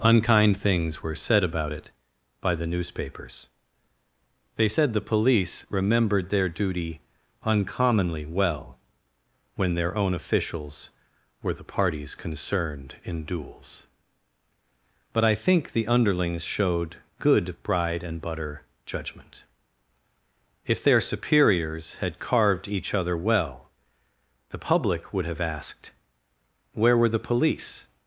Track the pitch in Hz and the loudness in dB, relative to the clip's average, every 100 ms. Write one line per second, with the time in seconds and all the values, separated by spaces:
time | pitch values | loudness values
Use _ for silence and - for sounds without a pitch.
0 | 113 117 101 110 107 95 104 90 82 78 | 6 4 6 4 6 2 0 0 -2 -4
1 | 80 78 - 110 90 80 76 76 - _ | -6 -6 2 2 2 -2 -4 -6 -12 _
2 | _ _ _ _ 92 85 85 87 87 - | _ _ _ _ -4 -2 -2 -2 -4 -6
3 | 71 - - - - _ _ _ _ _ | -8 -10 -16 -18 -20 _ _ _ _ _
4 | _ _ _ _ _ - 107 - 147 107 | _ _ _ _ _ 0 2 4 2 0
5 | - 107 117 117 87 - - 98 98 117 | 0 2 4 2 0 -6 -4 0 2 2
6 | 113 98 90 101 92 82 98 90 85 80 | 4 0 0 0 0 0 -2 -2 -6 -8
7 | _ _ _ _ 113 107 95 - 127 110 | _ _ _ _ 0 0 0 0 2 4
8 | 90 80 73 87 92 76 - - _ _ | 2 -2 -4 0 0 0 -8 -18 _ _
9 | _ _ _ _ _ - 92 85 85 104 | _ _ _ _ _ -2 0 0 -2 0
10 | 98 87 - 104 - 82 73 - - _ | 0 -2 0 -2 0 -8 -8 -12 -16 _
11 | _ _ _ _ 98 82 - - 95 78 | _ _ _ _ -6 -6 -6 0 0 -2
12 | 71 - - 78 - 98 82 73 67 - | -8 -8 -8 -6 -2 -2 -2 -6 -12 -12
13 | - 82 78 87 65 - - - _ _ | -6 -6 -4 -6 -8 -14 -18 -18 _ _
14 | _ _ _ _ _ _ _ _ _ _ | _ _ _ _ _ _ _ _ _ _
15 | _ 113 110 107 - 180 - 117 113 120 | _ 2 2 2 2 2 2 -4 2 2
16 | 110 90 87 85 - - 92 85 82 - | 4 2 0 -2 -4 0 2 2 -2 -8
17 | _ _ 147 123 87 - - 92 85 85 | _ _ 2 4 2 -8 -2 0 0 -4
18 | 85 82 82 78 76 73 _ _ - 82 | -6 -6 -6 -4 -6 -8 _ _ -8 -8
19 | - - - - - _ _ _ _ _ | -8 -14 -20 -20 -20 _ _ _ _ _
20 | _ _ _ _ _ _ - 113 147 120 | _ _ _ _ _ _ -4 2 4 4
21 | - - - 151 135 90 80 80 - - | 2 -6 2 4 4 4 0 -6 -10 -6
22 | 92 - - 120 107 90 - 98 - 101 | -6 -4 0 2 4 0 -4 -6 -2 -2
23 | 87 85 95 110 76 62 - _ _ _ | 0 -2 0 0 0 -8 -20 _ _ _
24 | _ _ _ _ _ - - 170 117 85 | _ _ _ _ _ -12 0 0 2 -2
25 | - 98 82 80 82 76 - - - _ | -2 -4 -4 -4 -4 -6 -10 -14 -20 _
26 | _ _ _ _ _ _ _ - 117 120 | _ _ _ _ _ _ _ 2 4 6
27 | 117 107 - 120 156 - - - - _ | 4 0 0 0 2 -2 -6 -10 -16 _